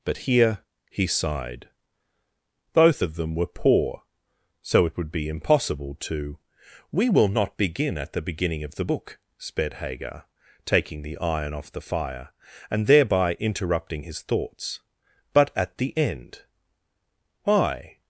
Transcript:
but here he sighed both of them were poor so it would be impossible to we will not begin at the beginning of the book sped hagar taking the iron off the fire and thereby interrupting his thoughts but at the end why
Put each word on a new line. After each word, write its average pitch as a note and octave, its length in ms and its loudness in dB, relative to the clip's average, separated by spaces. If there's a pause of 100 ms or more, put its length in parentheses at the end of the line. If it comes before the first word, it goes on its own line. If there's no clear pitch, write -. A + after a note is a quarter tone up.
but D#2 140 -4
here A#2 420 4 (300)
he F#2+ 180 0
sighed C2 600 -4 (1040)
both D#3+ 300 6
of E2 140 -2
them E2 200 -4
were E2+ 100 0
poor - 580 2 (580)
so F#2 240 2
it D#2+ 100 -4
would D#2+ 160 -6
be D2+ 160 -4
impossible D2+ 720 -2
to D2 360 -6 (540)
we A3+ 180 2
will B2 180 6
not G2+ 300 0
begin G2+ 400 -2
at C#2+ 160 -8
the E2+ 80 -2
beginning D#2+ 420 -2
of D2 120 -10
the F#2 100 -4
book - 360 -6 (180)
sped - 380 -6
hagar C2 500 -10 (400)
taking D#2+ 380 0
the D#2 140 -8
iron D#2 360 -2
off D2 180 -10
the - 100 -10
fire C2+ 480 -6 (400)
and G#2+ 180 -2
thereby G#2 520 4
interrupting F2 640 -2
his E2 200 -12
thoughts - 600 -6 (520)
but C#3+ 220 6
at - 220 -2
the C3 200 -2
end D2+ 440 -4 (1000)
why G#2 540 0 (120)